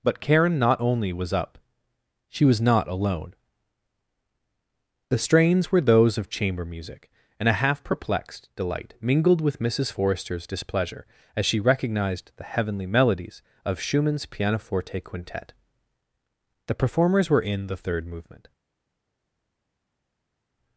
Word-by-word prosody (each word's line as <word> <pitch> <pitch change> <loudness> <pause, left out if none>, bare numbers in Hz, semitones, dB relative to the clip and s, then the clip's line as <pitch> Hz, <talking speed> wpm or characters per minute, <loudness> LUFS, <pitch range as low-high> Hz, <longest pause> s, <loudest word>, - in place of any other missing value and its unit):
But - - 0
Karen 160 +3 +4
not 120 -1 +3
only 120 -6 0
was 90 0 -6
up; - - -3 0.7
she - - -2
was 125 -6 +6
not 115 -1 +3
alone. 90 -2 -4 1.7
The - - +1
strains 165 +2 +4
were 185 -2 +5
those 115 -4 +6
of 105 -4 -5
chamber 90 -4 -3
music, 85 -1 -13 0.3
and 115 - 0
a 115 - +3
half 140 +1 +1
perplexed - - -5
delight 90 -2 -6
mingled 160 +9 +3
with 145 -4 -1
Missus 120 +3 -1
Forrester's 95 -3 -3
displeasure - - -5 0.3
as - - -1
she 110 - +2
recognized 105 -6 0
the - - -14
heavenly 105 -4 -3
melodies 110 -5 +1 0.2
of - - -3
Schumann's 150 0 0
Pianoforte 100 -3 -3
Quintet. 90 0 -11 1.1
The - - -2
performers 170 +8 +2
were 145 - +4
in 100 -1 -4
the 95 -1 -6
third 85 -2 -5
movement. 85 -1 -15
115 Hz, 125 wpm, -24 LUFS, 95-140 Hz, 1.7 s, was